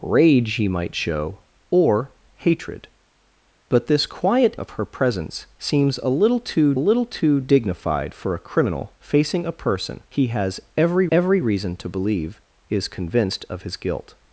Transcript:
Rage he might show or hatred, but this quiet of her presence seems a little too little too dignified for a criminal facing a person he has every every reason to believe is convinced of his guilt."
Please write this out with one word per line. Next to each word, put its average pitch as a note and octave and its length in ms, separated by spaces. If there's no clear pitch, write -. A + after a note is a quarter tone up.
Rage B2 540
he G#2+ 120
might F2+ 280
show D#2 440
or C3+ 420
hatred, - 520
but A#2+ 180
this D3+ 180
quiet A#3 540
of - 120
her G#2+ 140
presence - 600
seems C#3 400
a C3 120
little A3 300
too D3+ 360
little G#3+ 300
too D3 340
dignified F#2 760
for F#2 220
a E2+ 40
criminal F#2+ 600
facing D3+ 460
a E3+ 60
person - 580
he C3+ 180
has G#2 340
every F3 340
every F3+ 300
reason G2 360
to - 120
believe F#2+ 520
is G2+ 200
convinced F#2+ 600
of F2+ 140
his F2+ 140
guilt." - 380